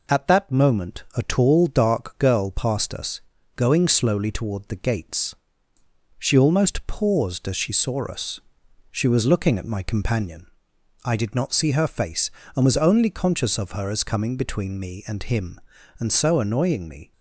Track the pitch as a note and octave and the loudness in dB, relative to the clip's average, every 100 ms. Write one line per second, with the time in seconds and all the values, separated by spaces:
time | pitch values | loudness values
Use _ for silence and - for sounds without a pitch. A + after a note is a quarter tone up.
0 | - C#3 - F#3+ - C3 C#3 A2 F2 - | 0 -2 4 2 4 2 4 2 -4 -12
1 | - - - - B2+ D#3+ F3 C3+ A2+ A2+ | -8 -6 -2 2 4 4 4 2 2 0
2 | - _ C3+ A#2 G2 - A#2 G#2+ - - | -4 _ 2 2 0 -2 -2 -2 -4 -8
3 | - - - _ _ - B2 D#3+ F3 - | -10 -12 -18 _ _ -2 2 4 4 2
4 | A#2+ G#2 G#2+ - A2 G2+ - F#2+ - G#2 | 2 0 -2 -4 -6 -8 -8 -6 -4 -4
5 | - - - - _ _ _ _ _ _ | -6 -8 -8 -12 _ _ _ _ _ _
6 | _ - - C3+ C#3 F#3 G3+ - - - | _ -8 2 6 6 4 0 -2 -4 -2
7 | G#3 F#3+ G2 F2+ - F#2 - - - C3+ | 0 0 0 -4 -8 -6 -6 -4 -4 -4
8 | A#2+ - - - _ _ _ - _ - | -6 -8 -12 -12 _ _ _ -20 _ -2
9 | B2 A#2+ A2+ F3 - G#2 - G#2 - A2 | 2 2 4 4 2 0 -2 -6 -2 -2
10 | - A2+ F#2+ E2 - _ _ _ _ _ | 0 -2 -2 -10 -20 _ _ _ _ _
11 | - A2+ A2+ B2 C3 - D#3 C#3 D#3+ - | -4 -2 -2 -2 -2 -2 0 0 -2 -2
12 | F2+ - - - - - C3 C#3 D#3+ A3 | -4 -4 -6 -10 -8 2 2 4 4 4
13 | A3+ - F#3 F3 B2 - G2 - G2 A2 | 2 0 -2 0 -2 -2 -6 -6 -4 -4
14 | - G#2+ A2 B2+ C#3 - F#2+ G2 F#2+ F#2 | -2 -2 -2 -4 -4 -4 -6 -6 -8 -10
15 | A2 G#2 - A#2 F2+ - - - - - | -8 -8 -2 -2 -4 -12 -20 -20 -20 -6
16 | A2+ - D3+ E3 G#2 A#2+ F3+ B2 E2 C#2+ | -4 0 2 2 0 0 0 -2 -6 -14
17 | - _ | -20 _